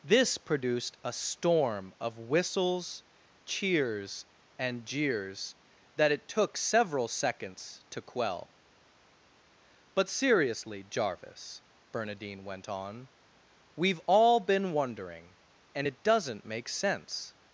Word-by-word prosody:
This 255 -2 +6
produced 125 -6 -2
a 120 - -4
storm 120 - +1
of 115 -1 -5
whistles, 180 +8 0 0.4
cheers 130 - 0 0.3
and 125 -2 -3
jeers 110 -7 -2 0.4
that 150 -1 +5
it 145 - -1
took 205 -3 0
several 215 - +3
seconds 95 -4 -4
to - - -8
quell. - - -5 1.4
"But 195 0 +2
seriously, 115 - +2
Jarvis," 100 +1 -5 0.3
Bernadine 105 -3 -7
went 95 -1 -11
on. 100 +7 -8 0.7
"We've 175 +1 +2
all 230 +6 +8
been 195 -4 +1
wondering 95 - -4 0.4
and 140 0 0
it 135 -3 -3
doesn't 210 - +2
make 110 +1 -7
sense. - - -2
130 Hz, 105 wpm, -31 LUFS, -, 1.4 s, all